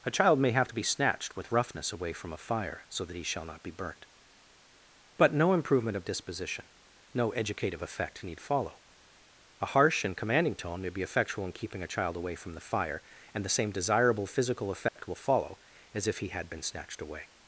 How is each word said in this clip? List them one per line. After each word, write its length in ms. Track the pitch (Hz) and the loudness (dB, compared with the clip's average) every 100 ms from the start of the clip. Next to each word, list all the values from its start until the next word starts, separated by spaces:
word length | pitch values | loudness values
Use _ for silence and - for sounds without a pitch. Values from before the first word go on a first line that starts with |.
A 80 | - | -2
child 280 | - 196 147 | 4 6 8
may 100 | 135 | 6
have 180 | 120 127 | 4 2
to 80 | |
be 80 | 110 | 0
snatched 520 | - - 139 - - | -2 2 2 2 -4
with 160 | - - | -8 0
roughness 400 | 117 120 92 - | 2 2 -4 -6
away 220 | 82 87 | -4 -6
from 180 | 78 87 | -6 -8
a 60 | 80 | -10
fire 480 | - 113 90 - - | -4 -2 -2 -8 -10
so 160 | - | -8
that 140 | 87 87 | -6 -6
he 60 | |
shall 200 | 82 - | -6 -6
not 200 | 80 78 | -8 -10
be 80 | - | -12
burnt. 340 | 82 87 - - - - - - - - - - - - - | -8 -10 -10 -20 -20 -20 -20 -20 -20 -20 -20 -20 -20 -20 4
But 160 | 151 | 6
no 200 | 147 170 | 6 4
improvement 440 | 185 - 135 113 98 | 4 4 2 2 -2
of 80 | |
disposition, 600 | 90 92 - 87 87 - - - - - - | -4 -6 -6 -8 -8 -8 -12 -20 -20 -20 -6
no 180 | 123 117 | 0 0
educative 500 | 117 104 101 104 85 | 0 -2 -2 -2 -4
effect, 420 | 87 - 85 - | -8 -4 -6 -6
need 160 | 95 82 | -10 -10
follow. 400 | - 143 90 - - - - - - - - - | -2 0 0 -8 -20 -20 -20 -20 -20 -20 -20 -8
A 60 | |
harsh 400 | - 135 151 - | 2 6 6 6
and 100 | 101 | -2
commanding 400 | 92 107 131 170 | -2 0 2 2
tone 260 | - 87 87 | -2 -6 -4
may 80 | 92 | -4
be 120 | 95 | -4
effectual 440 | 90 131 113 - | 0 2 0 -2
in 60 | 95 | -6
keeping 320 | - 107 98 | -6 -8 -6
a 40 | 87 | -6
child 280 | - 90 | -2 -2
away 200 | 85 90 | -2 -6
from 180 | 82 90 | -6 -10
the 80 | 80 | -12
fire, 420 | - 107 82 76 - - - | -4 -2 -2 -4 -10 -20 -8
and 100 | 107 | -6
the 120 | 95 | 0
same 160 | - 107 | 0 0
desirable 540 | 95 90 107 123 104 | -2 2 6 6 4
physical 460 | 98 - 123 120 101 | 0 0 0 -2 -4
effect 380 | 92 113 - - | -2 -4 -4 -8
will 100 | 90 | -6
follow 400 | - 127 73 - - - - | 2 2 0 -10 -20 -20 -8
as 140 | 110 107 | -2 -2
if 120 | - | -2
he 100 | 95 | -6
had 200 | 92 85 | -6 -8
been 140 | 82 | -8
snatched 380 | - 82 78 - | -8 -8 -10 -10
away. 280 | 76 76 - - | -10 -10 -14 -20